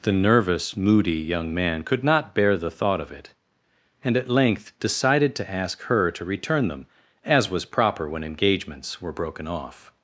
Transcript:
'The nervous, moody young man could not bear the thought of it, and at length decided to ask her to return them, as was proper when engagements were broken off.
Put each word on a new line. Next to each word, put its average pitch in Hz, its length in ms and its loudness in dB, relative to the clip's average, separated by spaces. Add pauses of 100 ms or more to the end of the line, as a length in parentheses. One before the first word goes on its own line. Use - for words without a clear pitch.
'The 104 80 2
nervous, 95 640 2
moody 101 360 4
young 80 420 -2
man 85 300 -2
could 123 200 -2
not 151 300 0
bear 101 220 4
the 82 140 -4
thought 98 300 -2
of 71 120 -10
it, 71 180 -18 (720)
and 120 120 0
at 127 140 -2
length 123 500 2
decided 135 560 2
to 98 140 -6
ask 92 340 -6
her 101 260 2
to 82 140 -10
return 101 440 -2
them, 69 180 -8 (380)
as 127 260 4
was 92 160 -2
proper 101 420 0
when 80 160 -6
engagements 78 760 -2
were 85 100 -8
broken 78 340 -6
off. 80 460 -10 (120)